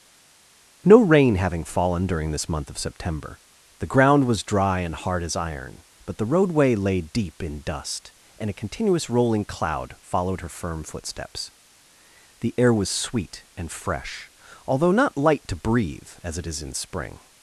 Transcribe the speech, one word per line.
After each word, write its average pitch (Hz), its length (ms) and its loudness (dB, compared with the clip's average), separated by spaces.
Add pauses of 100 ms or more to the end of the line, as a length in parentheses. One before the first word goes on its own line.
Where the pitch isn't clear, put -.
(880)
No 220 140 12
rain 143 360 6
having 87 280 -2
fallen 90 420 0
during 78 260 -2
this - 180 -6
month 76 200 -4
of - 80 -12
September, - 640 -8 (380)
the - 80 -6
ground 135 400 6
was 117 180 0
dry 95 380 0
and 82 120 -4
hard 90 300 -4
as 82 100 -6
iron, 76 480 -8 (220)
but - 140 -10
the 110 80 -2
roadway 151 500 2
lay 95 240 0
deep 85 420 -6
in 76 200 -8
dust, - 500 -10 (260)
and 214 120 -6
a - 100 -10
continuous 202 500 -2
rolling 117 360 2
cloud 71 560 -6
followed 92 400 -2
her 80 80 -10
firm 80 340 -8
footsteps. - 680 -12 (920)
The 113 160 -4
air 120 160 6
was 101 160 0
sweet - 560 -6 (100)
and 82 160 -8
fresh, - 580 -8 (380)
although 151 240 2
not 240 240 2
light 147 320 2
to 90 80 -6
breathe 110 540 -2 (120)
as 82 160 -8
it 82 80 -8
is 76 160 -8
in 67 120 -12
spring. 58 460 -10 (220)